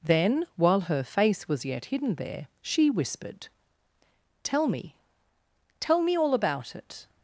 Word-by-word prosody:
Then, 190 Hz, -, +3 dB
while 180 Hz, +2 st, +5 dB
her 155 Hz, -7 st, -1 dB
face 200 Hz, -, +1 dB
was 145 Hz, -5 st, -2 dB
yet 135 Hz, -1 st, -5 dB
hidden 275 Hz, -, -2 dB
there, 145 Hz, 0 st, -8 dB
she 310 Hz, -2 st, +3 dB
whispered: -, -, -4 dB, 0.9 s
"Tell 295 Hz, +3 st, +1 dB
me -, -, -4 dB, 0.9 s
tell 320 Hz, +2 st, +4 dB
me 345 Hz, +1 st, +2 dB
all 305 Hz, -4 st, +2 dB
about 145 Hz, -, -1 dB
it." -, -, -14 dB
205 Hz, 140 wpm, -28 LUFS, -, 0.9 s, while